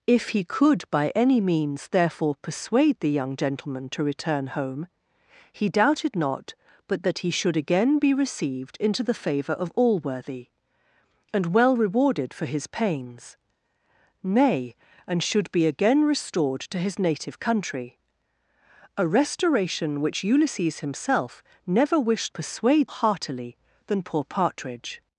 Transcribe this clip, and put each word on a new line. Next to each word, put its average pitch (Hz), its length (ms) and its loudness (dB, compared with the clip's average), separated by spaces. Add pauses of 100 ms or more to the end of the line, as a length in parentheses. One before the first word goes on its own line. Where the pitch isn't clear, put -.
If 240 220 4
he 202 140 0
could 277 460 2
by 147 260 0
any 247 240 4
means 156 500 0
therefore 165 520 2
persuade 262 580 0
the 151 120 0
young 135 240 -2
gentleman 135 540 -4
to - 140 -4
return 143 440 -2
home, 135 400 -6 (640)
he 208 180 -2
doubted 254 460 2
not 143 400 -2 (320)
but 175 160 -4
that 180 160 0
he 175 120 -2
should 170 240 -2
again 196 440 2
be 285 140 2
received 143 640 -4
into 208 240 0
the 226 100 -2
favour 147 400 -2
of 175 220 -4
Allworthy, 139 760 -2 (840)
and 175 200 0
well 247 240 6
rewarded 226 560 0
for - 120 -6
his 151 220 -6
pains; 131 680 -6 (880)
nay, 185 520 2 (300)
and 175 160 -2
should 202 300 -2
be 165 160 4
again 220 360 2
restored 165 580 -2
to - 180 -6
his 185 180 -4
native 165 420 -2
country; 175 600 -4 (1000)
a 185 100 2
restoration 185 960 0
which - 220 -2
Ulysses 208 560 0
himself 147 640 -2 (240)
never 254 320 2
wished 226 360 -2
persuade 262 580 0
heartily 139 680 -2 (280)
than 202 160 -2
poor 156 220 -2
Partridge. - 800 -4 (160)